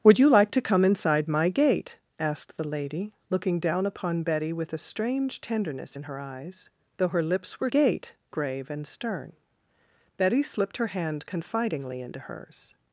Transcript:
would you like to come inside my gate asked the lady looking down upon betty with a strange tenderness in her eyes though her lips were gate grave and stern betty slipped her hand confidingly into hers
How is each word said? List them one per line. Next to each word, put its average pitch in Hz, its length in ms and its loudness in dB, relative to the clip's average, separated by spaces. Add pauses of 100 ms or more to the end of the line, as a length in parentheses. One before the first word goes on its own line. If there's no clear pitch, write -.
would 214 140 10
you 277 120 6
like 214 220 6
to 262 100 2
come 190 220 2
inside 156 440 2
my 156 220 2
gate 269 480 0 (220)
asked 151 380 -6
the 156 100 -6
lady 147 460 -6 (160)
looking 185 300 0
down 175 260 0
upon 170 380 -2
betty 156 280 -2
with 165 220 -4
a 160 40 -6
strange 254 640 -4
tenderness 165 560 -6
in 143 100 -10
her 139 140 -8
eyes 139 500 -12 (280)
though 185 120 2
her 165 140 2
lips 180 360 -2
were 262 120 0
gate 277 480 2 (140)
grave 135 420 -4
and 151 160 -4
stern 160 480 -8 (840)
betty 196 260 2
slipped - 360 -4
her 233 100 -2
hand 160 380 -4
confidingly 165 760 -4
into 127 200 -10
hers - 540 -14 (180)